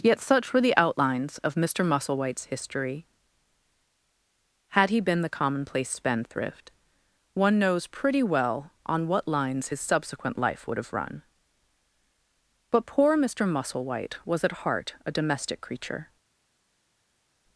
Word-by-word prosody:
Yet 230 Hz, -1 st, +6 dB
such 265 Hz, -4 st, +3 dB
were 255 Hz, -, +6 dB
the 250 Hz, -6 st, +4 dB
outlines 140 Hz, -4 st, +3 dB
of 155 Hz, +1 st, -2 dB
Mister 165 Hz, +3 st, +2 dB
Musselwhite's 140 Hz, -5 st, 0 dB
history. 135 Hz, +3 st, -5 dB, 1.6 s
Had 195 Hz, 0 st, +6 dB
he 230 Hz, +1 st, +3 dB
been 180 Hz, -3 st, +2 dB
the 165 Hz, -2 st, -3 dB
commonplace 140 Hz, -2 st, -1 dB
spendthrift, 120 Hz, -3 st, -4 dB, 0.6 s
one 200 Hz, +2 st, +4 dB
knows 180 Hz, -3 st, +2 dB
pretty 275 Hz, -1 st, +1 dB
well 140 Hz, -, 0 dB
on 165 Hz, 0 st, 0 dB
what 190 Hz, -1 st, 0 dB
lines 135 Hz, -3 st, -1 dB
his 145 Hz, -1 st, -6 dB
subsequent -, -, -1 dB
life -, -, -1 dB
would -, -, -4 dB
have -, -, -6 dB
run; -, -, -5 dB, 1.5 s
but 235 Hz, -1 st, +3 dB
poor 295 Hz, +3 st, +4 dB
Mister 240 Hz, -7 st, +1 dB
Musselwhite 130 Hz, -6 st, -3 dB
was 170 Hz, -1 st, -1 dB
at -, -, -1 dB
heart -, -, -2 dB
a -, -, -5 dB
domestic 145 Hz, -3 st, -1 dB
creature. -, -, -9 dB
160 Hz, 130 wpm, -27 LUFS, 135-200 Hz, 1.6 s, Yet